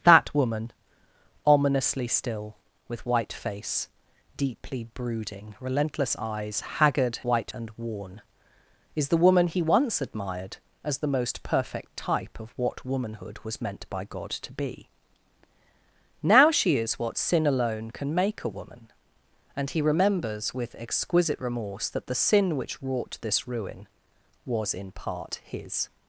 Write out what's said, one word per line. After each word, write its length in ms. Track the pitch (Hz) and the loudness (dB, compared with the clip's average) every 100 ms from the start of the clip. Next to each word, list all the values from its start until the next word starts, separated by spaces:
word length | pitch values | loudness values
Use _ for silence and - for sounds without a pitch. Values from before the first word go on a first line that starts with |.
That 300 | - 165 - | 10 8 8
woman, 380 | 147 120 110 113 _ _ _ _ _ _ _ | 0 0 -2 -6 _ _ _ _ _ _ _
ominously 600 | - 147 143 139 - 135 120 | 6 6 6 2 2 -2 0
still, 480 | - - 110 107 - _ _ - | -2 -2 -6 -8 -14 _ _ -10
with 180 | 120 | -6
white 280 | 120 120 113 | 0 0 0
face, 540 | - 110 101 - - - _ _ _ _ | -6 -6 -6 -4 -4 -4 _ _ _ _
deeply 520 | - 139 - - 131 113 | -4 -4 -4 -8 -8 -8
brooding, 680 | - 123 113 107 98 107 104 | -6 -4 -4 -6 -10 -14 -10
relentless 540 | 127 131 151 - 131 - | -2 0 0 0 -2 -2
eyes, 440 | 113 107 107 104 - - | -4 -4 -4 -6 -6 2
haggard, 400 | 151 139 127 - | 2 4 -2 -2
white 280 | 123 120 - | 0 0 0
and 180 | 117 113 110 | -8 -10 -6
worn, 440 | 117 104 95 98 _ _ _ _ _ _ _ - | -6 -6 -8 -14 _ _ _ _ _ _ _ -4
is 120 | 143 | 2
the 80 | 165 | 6
woman 300 | 180 180 175 | 6 6 4
he 160 | 185 | 2
once 400 | 160 202 226 - | 4 4 4 -2
admired 540 | 131 107 98 92 95 - _ _ | -4 -4 -4 -6 -8 -12 _ _
as 140 | 156 131 | -4 -2
the 80 | 147 | 0
most 380 | 135 123 - | 2 0 -4
perfect 520 | - 147 127 - - - | 0 0 0 -8 -8 -10
type 440 | - 139 101 - | -2 -2 -2 -10
of 100 | 110 - | -10 -2
what 300 | 123 - 127 | -2 -2 -4
womanhood 520 | 131 117 107 101 - | -4 -4 -8 -12 -10
was 180 | 110 - | -8 -4
meant 240 | 110 98 - | -6 -6 -8
by 160 | 95 | -8
God 260 | 101 92 95 | -6 -8 -8
to 220 | - - | -10 -10
be; 360 | 127 139 - - _ _ _ _ _ _ _ _ _ _ _ _ _ | -6 -6 -8 -18 _ _ _ _ _ _ _ _ _ _ _ _ _
now 300 | 151 226 302 | 4 6 6
she 260 | 311 196 131 | 4 2 2
is 220 | 113 - | 0 -2
what 180 | 117 - | -2 0
sin 300 | - 170 156 | 2 4 4
alone 460 | 131 117 110 113 | 2 0 -2 -6
can 200 | - 143 | -6 -2
make 300 | 170 196 - | 0 0 -2
a 60 | 117 | -6
woman, 400 | 95 95 - 113 _ _ _ _ _ _ - | -6 -12 -16 -20 _ _ _ _ _ _ -6
and 140 | 139 | -4
he 120 | 165 | 0
remembers 680 | 151 156 202 190 117 107 - | 2 4 2 2 -2 -4 -6
with 220 | 135 120 - | -4 -6 -8
exquisite 640 | 120 - - 175 160 139 | -4 -2 2 2 2 -2
remorse 500 | 127 120 104 104 - | -2 -4 -4 -4 -4
that 180 | 131 - | -4 -2
the 60 | 127 | 0
sin 400 | - 208 190 147 | 4 4 4 0
which 260 | - - | -4 -6
wrought 360 | 135 131 - - | -4 -2 -4 -6
this 260 | 110 - - | -2 -2 -2
ruin 400 | 120 98 95 101 _ _ _ _ _ | -6 -6 -8 -16 _ _ _ _ _
was 300 | 135 113 104 | -4 -2 0
in 160 | - 98 | -4 -6
part 480 | - - 90 - - | -8 -6 -6 -8 -12
his. 460 | - - 92 - - _ | -8 -10 -6 -6 -6 _